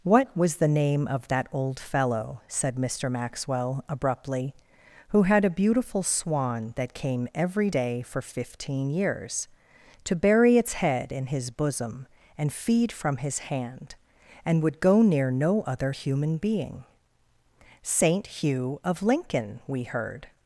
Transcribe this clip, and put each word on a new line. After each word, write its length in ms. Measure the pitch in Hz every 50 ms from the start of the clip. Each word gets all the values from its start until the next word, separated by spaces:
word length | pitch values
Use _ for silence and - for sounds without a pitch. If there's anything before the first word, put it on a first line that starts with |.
| _
"What 320 | 175 208 247 269 - -
was 200 | 170 175 175 151
the 120 | - 165
name 400 | 151 151 147 147 143 143 147 147
of 200 | - 135 131 -
that 180 | - 135 131 123 -
old 280 | - 135 135 135 131 -
fellow," 640 | - - - 139 135 123 117 110 110 127 135 - _
said 320 | _ - - - 135 123 131
Mister 280 | 127 120 - - -
Maxwell, 800 | 131 123 120 120 120 - - - - 131 127 123 127 135 139 -
abruptly, 680 | - 156 127 - 135 123 - - 139 135 127 127 139 - - _ _ _ _ _ - - - - -
"who 140 | - 208 196
had 220 | 180 214 208 202
a 40 | 196
beautiful 520 | 165 - 196 214 226 254 240 - - 202
swan 720 | 180 - - - - 165 156 143 131 123 117 117 110 113 117
that 200 | - 127 120 _
came 320 | - - 135 127 123 123 - -
every 340 | - 170 180 185 208 208
day 360 | 202 175 135 123 123 120 123
for 180 | 120 - - 135
fifteen 680 | - - - 127 120 - - _ - - 139 135 135 139
years, 580 | 143 180 202 170 - - - - - - - - - _ _ _ _ - - - - - _
to 100 | - 185
bury 420 | 165 - 202 214 226 240 240 240
its 180 | 240 226 - -
head 360 | - 190 160 131 123 135 -
in 160 | 131 135 131
his 240 | 123 151 135 120 127
bosom 560 | 117 - 151 147 135 - 123 113 101 127 131 - - _ _ _ -
and 160 | - 151 143
feed 400 | - - - - 233 233 233 220
from 240 | - - - 151 139
his 220 | 120 139 143 - -
hand, 580 | - - 151 131 123 120 131 127 147 - - _ _ _ _ _ _ - - - -
and 180 | 170 165 160
would 160 | 156 160 143 -
go 240 | - 185 196 220
near 300 | 233 208 165 139 135 131
no 300 | 127 131 147 165 202 214
other 280 | - 139 127 - 135 135
human 480 | 131 - - 143 135 139 147 156 160
being?" 480 | 156 - 214 220 190 131 - - 139 - _ _ _ _ _ _ _ _ _ _ _ _ _ _ _ - - - _
"Saint 460 | _ - - - 185 160 170 196 -
Hugh, 520 | - - - - 147 135 127 127 127 143 - -
of 160 | 175 180 -
Lincoln. 600 | 196 214 254 330 349 - - 131 110 101 104 120 -
We 180 | - 135 127 120
heard 420 | - - 120 110 98 - 139 - - _ _ _